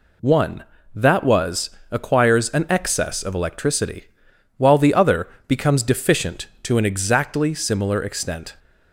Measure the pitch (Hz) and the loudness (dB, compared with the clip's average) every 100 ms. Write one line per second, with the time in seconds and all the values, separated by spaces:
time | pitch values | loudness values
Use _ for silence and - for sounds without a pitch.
0 | _ _ 127 156 85 85 - - - 107 | _ _ 2 2 2 -6 -18 -20 -18 0
1 | 127 185 135 104 85 90 - - - 117 | 2 2 4 2 2 -6 -10 -14 -8 -8
2 | - 131 120 117 117 147 160 180 - - | 0 2 4 2 2 -4 0 -2 -2 -4
3 | 85 - 98 92 85 - 147 - 87 - | -4 -6 -6 -4 -4 -4 -4 -2 -6 -8
4 | - _ _ _ _ _ 131 143 143 - | -18 _ _ _ _ _ 4 6 4 4
5 | 185 85 - - - 135 151 139 117 - | 2 2 -4 -16 -4 0 2 0 0 0
6 | - 160 82 87 - _ - 117 107 98 | 2 0 -2 -8 -16 _ -2 0 0 -2
7 | 95 120 147 147 151 156 - 101 98 104 | 0 0 0 -2 -2 -4 -4 -2 -2 -2
8 | 101 - - 82 - - _ _ _ | -4 -8 -8 -10 -12 -20 _ _ _